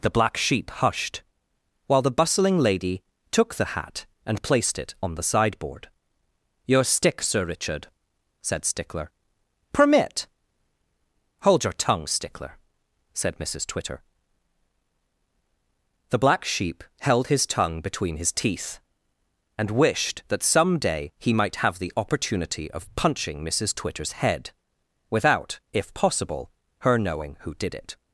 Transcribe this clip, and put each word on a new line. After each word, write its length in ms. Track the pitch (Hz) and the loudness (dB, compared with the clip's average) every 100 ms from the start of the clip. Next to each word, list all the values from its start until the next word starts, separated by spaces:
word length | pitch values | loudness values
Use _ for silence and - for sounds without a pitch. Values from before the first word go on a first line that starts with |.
The 80 | 107 | 2
black 260 | 117 113 | 4 2
sheep 360 | - - 123 - | 2 0 0 -2
hushed, 500 | - 131 - - - _ _ _ _ _ _ | 0 0 0 -8 -10 _ _ _ _ _ _
while 160 | - 135 | 2 2
the 160 | 131 120 | 4 2
bustling 400 | 160 - 190 180 | 2 4 4 4
lady 460 | 117 95 92 92 _ _ _ | 4 2 -2 -6 _ _ _
took 260 | - 226 | 2 2
the 200 | - 104 | 0 -2
hat 320 | - - - - _ | -4 -8 -14 -16 _
and 160 | - 110 | -4 -4
placed 380 | - 135 - - | 2 2 2 -4
it 160 | 69 - | -8 -8
on 100 | 92 | -6
the 160 | 80 - | -4 0
sideboard. 600 | 110 110 - 73 67 - _ _ _ _ _ _ _ | 2 0 -2 -12 -12 -20 _ _ _ _ _ _ _
"Your 180 | - 131 | 2 4
stick, 380 | 127 - 175 - | 4 2 2 0
Sir 240 | - 113 | -2 -2
Richard," 420 | 85 82 - 76 - _ _ _ _ _ | -2 -6 -6 -6 -10 _ _ _ _ _
said 240 | - 80 | -6 -4
Stickler, 460 | - - 82 85 76 _ _ _ _ _ _ | -4 -4 -6 -8 -8 _ _ _ _ _ _
"permit" 540 | - 285 294 - - - _ _ _ _ _ _ _ _ _ _ _ | 4 6 6 2 -6 -10 _ _ _ _ _ _ _ _ _ _ _
"Hold 200 | 196 170 | 4 4
your 100 | 107 | 2
tongue, 340 | - - 98 73 | -2 0 0 -2
Stickler," 500 | - - - 67 - _ _ _ _ _ | -6 -6 -12 -14 -16 _ _ _ _ _
said 260 | - 92 - | -4 -4 -4
Missus 280 | - 73 - | -8 -6 -6
Twitter. 360 | - - 69 _ _ _ _ _ _ _ _ _ _ _ _ _ _ _ _ _ _ _ _ _ | -6 -8 -12 _ _ _ _ _ _ _ _ _ _ _ _ _ _ _ _ _ _ _ _ _
The 160 | 120 | 2
black 220 | 131 175 - | 4 4 -2
sheep 360 | - 92 - - _ | -4 -4 -6 -18 _
held 280 | 143 120 131 | 2 2 4
his 180 | 139 - | 0 2
tongue 360 | - 85 80 | 0 0 -2
between 340 | - - 92 78 | -8 -4 -4 -2
his 160 | 87 | -4
teeth, 480 | - 113 85 - - _ _ _ _ _ _ _ - | -2 -2 -2 -8 -12 _ _ _ _ _ _ _ -4
and 120 | 107 | -2
wished 520 | 110 151 90 - - _ | 4 4 2 -6 -6 _
that 140 | 101 | -2
some 360 | - 160 175 170 | 4 4 4 2
day 340 | 98 80 73 _ | 0 -2 -6 _
he 160 | 120 | 2
might 220 | 110 104 - | 2 2 0
have 220 | 113 92 | -2 0
the 140 | 92 - | -4 -4
opportunity 720 | 104 151 - 98 80 - 78 | -2 -2 0 -2 -2 -6 -8
of 240 | - - - | -10 -10 0
punching 480 | 175 135 - 73 | 0 0 -6 -6
Missus 300 | 80 - 107 | -4 -2 -2
Twitter's 380 | - 85 - 78 | -4 -6 -6 -8
head, 400 | - 123 78 - _ _ _ _ _ _ | -2 -2 -2 -8 _ _ _ _ _ _
without, 500 | 110 151 110 - - _ | 2 2 2 -2 -14 _
if 180 | 107 - | -4 -4
possible, 580 | - 190 - 98 71 64 _ _ _ | 0 0 0 -4 -6 -8 _ _ _
her 200 | 127 120 | 2 2
knowing 380 | 98 78 73 69 | 0 -2 -6 -10
who 140 | - | -12
did 200 | 78 90 | -6 -8
it. 240 | - - - _ | -8 -16 -20 _